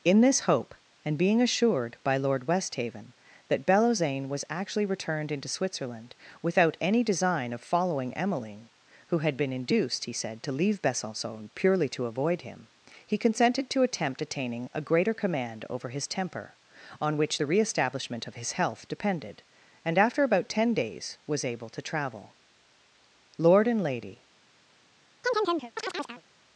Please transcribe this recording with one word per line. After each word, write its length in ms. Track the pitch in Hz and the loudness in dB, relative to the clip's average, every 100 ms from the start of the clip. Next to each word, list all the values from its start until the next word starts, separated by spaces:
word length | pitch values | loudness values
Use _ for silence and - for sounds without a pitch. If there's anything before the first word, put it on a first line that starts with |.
In 180 | 170 208 | 6 8
this 200 | 247 254 | 6 4
hope, 320 | - 135 - - _ _ | 4 2 2 -16 _ _
and 100 | 151 | -4
being 280 | 151 185 226 | 2 2 4
assured 540 | 240 - 233 151 117 - | 2 2 2 2 -2 -4
by 140 | 139 135 | 0 2
Lord 300 | 139 135 127 | 2 0 0
Westhaven 640 | 185 - - 117 110 110 _ - - _ | 0 0 -6 -6 -8 -18 _ -20 -20 _
that 180 | - 139 | 0 4
Bellozane 640 | 190 233 220 156 135 135 | 4 4 2 0 -2 -4
was 160 | 139 - | -6 -6
actually 360 | 160 196 208 | -8 -4 -2
returned 460 | 202 190 - 156 151 | -2 -2 -2 -4 -4
into 160 | 143 139 | -6 -6
Switzerland 680 | - 185 - 131 113 120 - - - | -4 -4 -4 -8 -8 -14 -20 -20 -6
without 340 | 170 180 165 - | 0 4 4 4
any 220 | 170 226 | 2 2
design 500 | 226 170 185 165 123 | 2 2 2 0 -2
of 80 | 120 | -6
following 500 | - 175 185 143 127 | -2 0 2 -2 -4
Emmeline, 540 | - 190 156 110 104 117 _ _ - - | -4 -4 -4 -6 -14 -20 _ _ -20 -2
(who 100 | 170 | 0
had 180 | 156 131 | 0 0
been 160 | 143 | -2
induced, 520 | 131 127 226 131 - | -2 0 0 0 -4
he 80 | - | -8
said, 280 | 117 110 110 | -8 -8 -8
to 100 | - | -6
leave 300 | 135 196 202 | 0 0 2
Besançon 680 | 143 123 107 107 113 110 107 | 0 -2 -6 -8 -8 -10 -12
purely 340 | - 190 190 143 | 0 2 4 0
to 180 | - 120 | -2 -4
avoid 340 | 113 151 175 | -2 -2 -2
him) 260 | 113 98 113 _ - - | -6 -16 -20 _ -20 -20
he 100 | - | -4
consented 540 | 214 233 220 240 247 269 | 2 2 4 2 2 -2
to 140 | 269 | 0
attempt 400 | 254 - 147 131 | 0 2 -4 -2
attaining 460 | 156 147 123 117 123 | -6 -4 -4 -6 -6
a 80 | 156 | -6
greater 320 | 147 165 190 | 2 2 2
command 520 | 220 196 147 120 110 - | 0 -2 -2 -4 -8 -8
over 200 | 123 127 | -8 -6
his 180 | 135 - | -8 -6
temper, 500 | - 185 - 101 _ _ - - - | -4 -4 -6 -12 _ _ -20 -20 -4
on 160 | 151 | -2
which 240 | 151 156 - | 0 0 0
the 100 | 143 | 0
re 120 | 190 | 2
establishment 680 | 214 - 131 135 - 127 | 2 0 -2 -2 -8 -8
of 120 | - 123 | -10 -10
his 160 | 117 | -8
health 340 | - 160 107 - | -2 -2 -2 -10
depended; 560 | - 208 175 107 - _ _ _ _ | -4 -2 -2 -6 -16 _ _ _ _
and 140 | 165 165 | 0 4
after 240 | 226 - | 4 4
about 260 | 277 190 - | 4 2 2
ten 240 | 214 233 | 0 0
days, 460 | 190 113 64 - - - | 0 -2 -6 -12 -12 -4
was 160 | 147 | -4
able 260 | 135 117 113 | -2 -6 -10
to 140 | - | -12
travel. 540 | - 160 139 110 - _ _ _ _ _ _ _ _ _ _ - | -6 -4 -4 -8 -18 _ _ _ _ _ _ _ _ _ _ 4
Lord 300 | 165 190 220 | 6 8 6
and 160 | 226 | 0
Lady 400 | 160 123 101 98 _ _ _ _ _ _ _ _ _ _ 494 440 381 339 240 440 427 349 - 240 _ _ _ | -2 -4 -8 -18 _ _ _ _ _ _ _ _ _ _ -2 0 2 -2 -4 -8 -8 -8 -10 -14 _ _ _